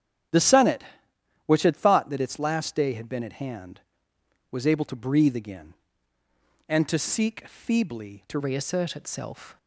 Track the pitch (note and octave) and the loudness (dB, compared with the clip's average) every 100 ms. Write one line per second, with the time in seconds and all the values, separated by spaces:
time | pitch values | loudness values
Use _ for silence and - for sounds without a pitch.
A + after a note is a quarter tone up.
0 | _ _ _ E3+ - C4 A3+ B2 - _ | _ _ _ 2 6 6 6 0 -12 _
1 | _ _ _ _ - D#3 F3+ D3 G3+ F3+ | _ _ _ _ 0 4 4 4 4 4
2 | B2+ C#3 C3 - D3+ D#3+ - - C#3 A2 | 2 -4 -4 -2 -4 -2 -4 -2 -2 -4
3 | A2+ B2+ A#2 - C3+ A2+ F#2 F#2 _ _ | -8 -8 -8 -10 -10 -10 -14 -20 _ _
4 | _ _ _ _ _ B2+ C3+ D#3 D3+ B2+ | _ _ _ _ _ -2 0 0 -2 -6
5 | B2 C#3+ D3+ A#2+ G#2 F#2+ D#2+ - _ _ | 0 4 4 2 -8 -14 -16 -20 _ _
6 | _ _ _ _ _ _ - D#3 D#3 D#3+ | _ _ _ _ _ _ -2 0 0 -2
7 | - - A3 - - - - A#3 F#3 A#2 | -2 -2 -2 -4 -20 -14 -2 0 0 -6
8 | G#2 G2+ _ D3 C#3 C3+ - F3+ E3+ D3+ | -12 -16 _ -6 -4 -4 -4 -4 -4 -6
9 | - - A2 - - - | -10 -10 -10 -12 -20 -20